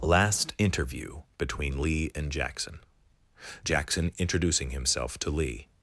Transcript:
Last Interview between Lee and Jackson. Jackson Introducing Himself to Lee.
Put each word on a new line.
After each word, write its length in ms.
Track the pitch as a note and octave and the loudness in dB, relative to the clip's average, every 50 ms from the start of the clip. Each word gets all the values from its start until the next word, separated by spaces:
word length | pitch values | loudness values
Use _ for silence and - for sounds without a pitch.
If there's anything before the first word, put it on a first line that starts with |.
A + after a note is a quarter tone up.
Last 540 | - E2+ F2 F2+ G2+ G#2+ G2+ - - - - | 6 6 6 6 6 6 4 0 0 -2 2
Interview 640 | - G#2 G2 - - C#2 B1+ - A#1+ - - - - - _ _ | 2 2 4 4 2 -2 -2 -4 -8 -10 -10 -12 -14 -16 _ _
between 420 | - - C#2+ - - D2 C#2 C2+ C#2 | -6 -4 -4 -2 -2 -2 -2 0 0
Lee 320 | D2 D#2+ D#2 D#2 D#2 - - | 2 2 2 2 0 -2 -2
and 160 | D2+ D2+ D2 | -4 -4 -4
Jackson. 480 | C#2+ D2+ B1+ - - - - - - - - _ _ _ _ _ _ _ _ _ _ - - - - - - | -2 -2 -2 -4 -4 -8 -10 -10 -10 -16 -20 _ _ _ _ _ _ _ _ _ _ -18 -16 -16 -16 -8 -2
Jackson 480 | - E2 C#2+ D2 - - F#2 E2 E2+ - | 0 0 2 2 0 0 0 0 0 0
Introducing 540 | - F2+ E2+ - E2+ F2 E2+ D2+ - C#2 B1+ | -2 -2 0 2 2 2 2 2 0 -2 -2
Himself 460 | C2 C2+ C2 - - B1+ B1 - - - | -6 -2 0 0 0 0 -2 -6 -6 -6
to 100 | - - | -4 -2
Lee. 400 | D2 D#2 D#2+ B1+ A1+ G#1+ - _ _ _ | 0 0 0 -2 -4 -8 -14 _ _ _